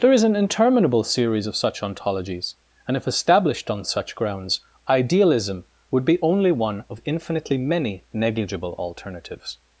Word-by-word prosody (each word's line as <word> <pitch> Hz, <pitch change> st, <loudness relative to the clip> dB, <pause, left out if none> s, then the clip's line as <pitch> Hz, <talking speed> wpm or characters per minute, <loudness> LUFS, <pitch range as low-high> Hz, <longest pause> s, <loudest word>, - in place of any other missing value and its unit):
There 250 Hz, +2 st, +7 dB
is 245 Hz, -4 st, +6 dB
an 220 Hz, -2 st, +4 dB
interminable 205 Hz, -, +4 dB
series 110 Hz, -3 st, 0 dB
of 105 Hz, -, -6 dB
such -, -, -1 dB
ontologies, 95 Hz, -3 st, -5 dB, 0.3 s
and -, -, 0 dB
if -, -, -8 dB
established -, -, +3 dB
on -, -, -4 dB
such -, -, -3 dB
grounds, 95 Hz, -4 st, -2 dB, 0.3 s
idealism 125 Hz, -, +3 dB, 0.3 s
would 130 Hz, 0 st, +1 dB
be 165 Hz, +4 st, +4 dB
only 185 Hz, +3 st, +4 dB
one 110 Hz, -7 st, -2 dB
of 115 Hz, -, -13 dB
infinitely 160 Hz, -3 st, -3 dB
many 130 Hz, -, -2 dB
negligible 105 Hz, -5 st, -3 dB
alternatives. 85 Hz, -1 st, -10 dB
115 Hz, 145 wpm, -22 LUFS, 100-165 Hz, 0.3 s, There